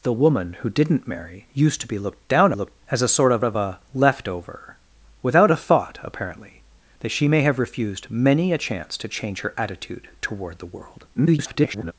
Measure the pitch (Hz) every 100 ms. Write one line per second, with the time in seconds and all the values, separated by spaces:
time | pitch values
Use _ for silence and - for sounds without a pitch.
0 | 131 117 151 127 87 87 117 104 156 143
1 | - - 85 95 - 135 151 - - 104
2 | 101 - _ 135 190 104 101 _ - 127
3 | 120 - 131 120 117 107 98 92 _ 131
4 | 139 - - 90 90 - - - _ _
5 | - _ 127 151 202 151 - 127 - -
6 | - - 95 - - - _ _ _ _
7 | 113 - 147 156 143 127 120 - 107 95
8 | - 113 135 143 185 165 - 98 78 -
9 | 101 - 110 98 104 - 107 92 - 95
10 | - - - 101 90 85 87 92 - -
11 | - - 156 151 - - 156 202 170